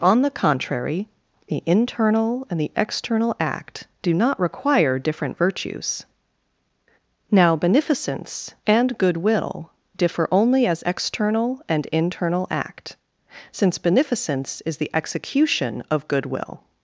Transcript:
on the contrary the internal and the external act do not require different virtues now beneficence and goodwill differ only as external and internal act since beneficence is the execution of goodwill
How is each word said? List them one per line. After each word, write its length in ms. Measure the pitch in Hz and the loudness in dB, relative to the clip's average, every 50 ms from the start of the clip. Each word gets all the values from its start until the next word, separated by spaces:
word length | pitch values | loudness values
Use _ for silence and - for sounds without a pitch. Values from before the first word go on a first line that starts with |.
on 220 | 170 180 214 240 269 | 4 4 4 4 2
the 80 | 285 | 0
contrary 760 | - - - 160 139 127 - - 143 123 123 135 151 180 214 _ _ _ _ _ _ _ _ | 0 0 2 2 2 0 -2 -4 -4 -4 -2 -2 -4 -4 -6 _ _ _ _ _ _ _ _
the 140 | - 160 139 - | -6 -6 -4 0
internal 840 | 165 175 214 240 240 - - 220 214 214 220 220 226 240 254 262 _ | 2 4 4 2 0 0 0 2 2 2 2 0 0 -2 -4 -6 _
and 100 | 180 160 | -2 -2
the 120 | 151 - _ | -2 -2 _
external 600 | - 214 - - - - - 233 220 226 233 - - | -2 -2 -2 -4 -10 -4 -2 -2 0 0 -2 -2 -2
act 480 | 165 143 - - - - _ - - _ _ _ - | -4 -4 -4 -8 -12 -16 _ -18 -18 _ _ _ -2
do 100 | 180 165 | 0 2
not 260 | 170 220 269 277 - | 2 2 0 0 0
require 600 | 185 170 - - - 277 294 233 160 135 131 131 | -2 -4 -4 -4 -2 2 2 4 4 2 2 0
different 360 | 131 156 151 - 156 131 - | -2 -4 -4 -2 -6 -6 -2
virtues 720 | _ 170 190 190 - - - - - - - - - - _ _ _ _ _ _ _ _ _ _ _ _ _ _ _ _ _ _ _ _ _ _ _ _ _ | _ -2 0 0 -4 -8 -8 -8 -8 -6 -8 -8 -8 -12 _ _ _ _ _ _ _ _ _ _ _ _ _ _ _ _ _ _ _ _ _ _ _ _ _
now 240 | 214 196 180 170 165 | 4 6 6 6 4
beneficence 1000 | 156 180 175 202 285 - - 294 - - - 135 - - - - - - - - _ _ | 2 2 4 4 2 4 2 -2 -2 -2 -6 -6 -6 -8 -12 -14 -14 -14 -16 -18 _ _
and 300 | - 208 233 247 254 240 | 2 4 4 4 0 0
goodwill 760 | - 190 185 165 165 170 214 226 180 - - - - 160 - _ _ _ _ _ | 0 0 0 0 2 0 0 0 0 -2 -4 -8 -10 -12 -16 _ _ _ _ _
differ 320 | - 175 170 - - 160 - | 0 0 0 2 0 0 2
only 380 | - 196 220 247 254 269 254 | 4 4 4 4 4 4 4
as 160 | 190 165 - - | 2 0 0 -2
external 760 | - 185 - - - - - 208 214 220 226 233 247 262 262 - - | -4 -4 -2 -6 -8 -2 -2 0 0 2 0 0 -2 -4 -6 -4 -2
and 160 | 165 151 147 - | -2 -2 0 0
internal 540 | - 160 165 175 - - 180 170 175 180 185 - | 0 0 0 0 0 -2 -2 0 0 0 -2 -2
act 480 | - 151 - - - - _ - - _ _ _ _ _ _ _ - - - - | -4 -4 -4 -6 -10 -16 _ -18 -18 _ _ _ _ _ _ _ -20 -20 -20 -18
since 260 | - - 202 185 - | -2 2 2 2 2
beneficence 840 | - - 175 175 240 311 - 233 - - - 143 131 135 - - - - | 2 0 4 4 4 2 2 -2 -4 -2 -4 -4 -4 -4 -8 -12 -8 -6
is 140 | 165 151 - | -6 -4 -4
the 120 | 151 - | -6 -2
execution 880 | - 160 - - - 165 - - - 269 311 294 - - 139 117 117 123 - _ | -2 -4 -4 -4 -8 -8 -8 -2 0 0 2 2 0 -2 -2 -4 -4 -8 -4 _
of 180 | 156 147 - - | -2 -2 -2 -2
goodwill 560 | 143 139 - 131 131 - - - - - _ _ _ _ | -2 -2 -2 -2 -6 -6 -6 -8 -12 -18 _ _ _ _